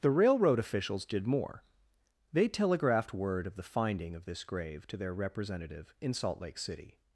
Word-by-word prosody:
The 145 - +6
railroad 200 - +7
officials 100 -3 -2
did 100 0 -3
more. 135 +1 0 0.7
They 185 +8 +6
telegraphed 170 - +3
word 95 -2 -2
of 95 0 -8
the 95 - -9
finding 95 -5 -2
of 85 +1 -13
this 85 -2 -7
grave 80 -5 -7
to 110 - -8
their 95 -3 -4
representative 95 -4 -6
in 125 - -2
Salt - - -2
Lake - - -10
City. - - -8
100 Hz, 175 wpm, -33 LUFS, 90-130 Hz, 0.7 s, railroad